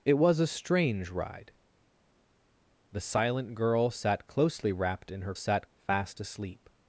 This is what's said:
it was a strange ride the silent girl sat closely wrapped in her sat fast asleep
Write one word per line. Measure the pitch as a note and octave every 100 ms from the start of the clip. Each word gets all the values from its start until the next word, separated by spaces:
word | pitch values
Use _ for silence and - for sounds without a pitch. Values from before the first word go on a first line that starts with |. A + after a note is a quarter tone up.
it | -
was | C#3+ E3+ D#3+
a | E3
strange | - - F3+ D#3 G2+ F2+
ride | F2+ - F2+ - _ _ _ _ _ _ _ _ _ _ _ _ _ _
the | G2+
silent | - G#2+ A#2 B2+ A#2+ A2+
girl | A2+ A#2 A#2+
sat | - G#2+ G2+ -
closely | - D#3+ - G#2+
wrapped | F#2 F2+ F#2 -
in | F#2+
her | F#2+
sat | F#2 - G#2 -
fast | _ - G2 G2+ -
asleep | G2+ - G2 F#2 - _